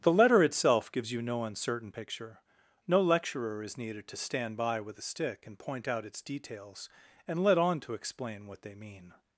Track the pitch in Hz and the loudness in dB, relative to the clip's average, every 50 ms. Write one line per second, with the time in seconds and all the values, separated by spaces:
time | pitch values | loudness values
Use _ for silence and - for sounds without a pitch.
0 | - 175 165 190 233 247 247 208 165 143 - - - 147 120 110 - - - 127 | 6 6 8 8 8 8 8 8 6 6 4 4 4 6 4 4 2 -2 -6 -4
1 | 113 110 123 117 117 120 120 120 113 110 104 - - - 120 117 113 104 - 117 | -4 -2 -6 -4 -4 -2 -2 -2 -4 -6 -6 -6 -4 -4 -4 -4 -6 -10 -12 -12
2 | 107 - - - 113 113 110 - _ _ _ _ _ _ _ _ _ - 175 196 | -12 -12 -10 -12 -12 -14 -16 -20 _ _ _ _ _ _ _ _ _ 2 2 4
3 | 190 170 165 170 - - - 139 117 110 107 104 107 101 - 131 120 110 107 104 | 6 4 4 2 2 -4 -6 -4 -4 -4 -4 -6 -8 -8 -8 -8 -8 -8 -8 -10
4 | - - - - - - - 131 120 113 107 107 117 117 113 110 104 107 104 - | -12 -12 -12 -10 -6 -4 -4 -4 -4 -4 -4 -2 -2 0 0 -2 -4 -8 -12 -12
5 | - - - - 165 131 101 _ _ 120 104 _ - - 135 127 110 135 123 113 | -12 -12 -6 -4 -4 -4 -4 _ _ -18 -18 _ -8 -8 -8 -6 -4 -4 -4 -4
6 | 107 104 - - _ - 139 143 - - 117 101 98 104 98 - - - _ - | -4 -8 -14 -14 _ -10 -10 -10 -8 -12 -12 -12 -12 -14 -14 -16 -18 -18 _ -20
7 | - _ _ _ _ - 170 170 185 202 185 170 170 180 175 147 - - 117 104 | -20 _ _ _ _ -6 -4 2 4 4 6 6 6 4 2 0 -4 -6 -8 -8
8 | - - - - 131 117 107 101 104 101 98 - - 104 101 101 107 107 101 95 | -8 -12 -10 -8 -8 -8 -8 -10 -12 -14 -16 -14 -14 -16 -14 -14 -16 -16 -16 -16
9 | 90 87 - _ _ _ _ | -18 -20 -20 _ _ _ _